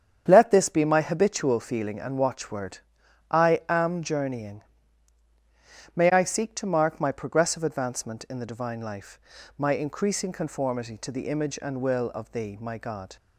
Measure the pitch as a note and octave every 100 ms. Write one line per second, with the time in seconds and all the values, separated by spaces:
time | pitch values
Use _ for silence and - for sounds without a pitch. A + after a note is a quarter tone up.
0 | _ _ - F#3+ A#3 G3 - D#3+ D3+ D#3
1 | D3+ E3 G3 - C#3+ A#2 - A#2 G#2 G#2
2 | G2 C3+ C3 - - G#2 F#2+ - _ _
3 | _ _ _ D#3+ E3 E3 - E3+ E3 F3
4 | D#3 D3 C3+ B2 G#2 G#2 _ _ _ _
5 | _ _ _ _ _ _ _ - - -
6 | F3 F#3 F3+ - A3 - G3+ E3 D#3 -
7 | C#3+ - C3+ D#3+ E3 - D#3 C#3 B2+ A#2+
8 | A#2 A2 - B2+ A2+ A2+ A#2+ A#2 A2 G2+
9 | - - _ - - - C#3+ B2+ D3 -
10 | G3+ G3 F#3+ - D#3 - C3+ B2 A#2 A2
11 | - B2 - D3+ D3+ - C#3+ C3 C3 B2+
12 | A#2 G#2+ A2 A#2+ G#2+ G2+ A#2 A2+ A#2+ G#2
13 | F#2+ - _